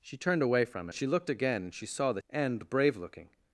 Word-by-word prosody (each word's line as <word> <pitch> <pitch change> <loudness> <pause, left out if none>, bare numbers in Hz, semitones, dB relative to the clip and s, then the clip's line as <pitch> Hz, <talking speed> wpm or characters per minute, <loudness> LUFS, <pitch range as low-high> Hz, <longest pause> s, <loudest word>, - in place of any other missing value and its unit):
She 140 - -13
turned 180 +2 +2
away 125 -2 +4
from 95 -7 -9
she 135 - -2
looked 175 +2 0
again 130 -8 0
and 90 -1 -11
she 110 - -9
saw 135 +3 0
that 95 - -7
and 125 -7 -2
brave 135 -1 +4
looking. 90 -1 -14
130 Hz, 240 wpm, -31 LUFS, 110-140 Hz, -, away